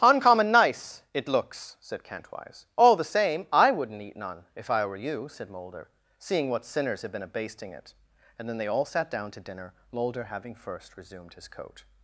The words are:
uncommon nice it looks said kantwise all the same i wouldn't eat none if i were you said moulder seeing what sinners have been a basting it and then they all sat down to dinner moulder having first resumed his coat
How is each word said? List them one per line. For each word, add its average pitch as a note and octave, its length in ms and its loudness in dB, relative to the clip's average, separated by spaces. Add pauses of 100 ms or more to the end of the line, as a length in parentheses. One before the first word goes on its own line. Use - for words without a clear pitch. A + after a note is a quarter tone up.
uncommon A#3+ 460 8
nice G#3+ 540 2 (100)
it C3+ 160 -4
looks - 540 -2
said - 220 -10
kantwise - 600 -14 (140)
all A#3+ 180 8
the D#3+ 80 -4
same F#3 480 0
i G#3 180 8
wouldn't A#2+ 300 -4
eat G#2 160 -14
none F#2 300 -10 (100)
if G#2+ 140 -12
i A2 160 2
were G2 100 -8
you B2+ 320 -8
said G#2 220 -14
moulder F2+ 400 -14 (280)
seeing D#3+ 300 -2
what A#2+ 160 -2
sinners C3 380 -4
have G#2+ 100 -10
been G2+ 100 -8
a F#2 60 -10
basting G#2 460 -10
it - 200 -20 (440)
and A2+ 100 -10
then A#2 80 -6
they A2 100 -4
all A#2+ 200 0
sat D#3+ 240 -4
down G#2 220 -8
to G#2 100 -16
dinner F#2 320 -14 (180)
moulder A#2+ 320 -6
having G#2+ 300 -12
first - 420 -14
resumed F2+ 380 -18
his - 160 -20
coat - 340 -16 (200)